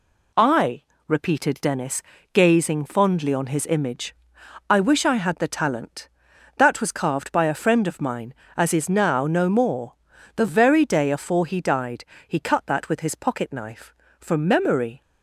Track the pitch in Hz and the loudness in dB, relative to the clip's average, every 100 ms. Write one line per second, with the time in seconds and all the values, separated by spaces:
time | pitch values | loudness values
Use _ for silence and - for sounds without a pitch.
0 | _ _ _ - 233 311 143 123 _ _ | _ _ _ 2 4 4 0 -4 _ _
1 | - 151 - 151 156 135 151 135 127 - | -4 -2 0 -2 -2 -2 -2 -4 -6 -10
2 | _ - _ - 175 165 160 151 143 202 | _ -20 _ 4 6 4 2 -4 -2 2
3 | 196 180 143 135 131 147 - 160 135 123 | 2 2 0 -2 -2 -4 -2 -2 -2 -6
4 | - _ _ _ - - _ 202 196 294 | -12 _ _ _ -20 -20 _ 2 4 2
5 | - 247 180 165 165 - 151 117 - - | 2 0 -2 -4 -6 -2 -4 -4 -10 -18
6 | - _ _ _ - - 285 - 214 - | -20 _ _ _ -20 2 2 2 -8 -2
7 | 170 139 - 170 160 147 226 233 185 - | -2 -2 -2 0 0 0 0 0 0 -4
8 | 139 120 113 - _ - 170 165 165 196 | -6 -6 -10 -18 _ -2 0 0 0 0
9 | 196 131 147 170 180 208 247 127 117 _ | 2 0 0 0 2 2 0 -2 -8 _
10 | _ - - - 226 170 247 311 302 170 | _ -20 -14 -4 0 4 4 4 2 2
11 | 143 139 - 175 175 185 175 135 123 120 | 0 -2 -2 -2 0 -2 0 -2 -2 -12
12 | - - _ 170 - 294 - 139 - 160 | -16 -20 _ -6 0 -2 0 -4 -2 -4
13 | 160 - - - 175 131 110 113 - _ | -4 -4 -6 -4 -8 -8 -12 -14 -20 _
14 | _ _ - 160 156 294 381 151 120 123 | _ _ -4 -2 2 2 2 0 -2 -8
15 | _ _ | _ _